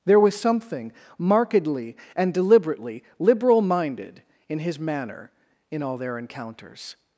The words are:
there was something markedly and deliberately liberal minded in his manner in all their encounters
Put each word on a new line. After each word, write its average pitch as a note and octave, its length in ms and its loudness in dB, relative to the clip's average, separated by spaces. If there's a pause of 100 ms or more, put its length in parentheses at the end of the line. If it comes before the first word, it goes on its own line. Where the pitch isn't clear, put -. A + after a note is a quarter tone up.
there G3+ 140 6
was G3+ 200 2
something A3 560 -4 (240)
markedly F3 800 0 (180)
and F3+ 180 0
deliberately D#3+ 680 2 (160)
liberal A3+ 420 4
minded D3+ 640 -4 (260)
in D#3 100 -6
his D#3+ 200 -6
manner C#3 520 -8 (400)
in D3+ 120 -8
all C3 140 -6
their B2 200 -8
encounters A2+ 760 -16 (220)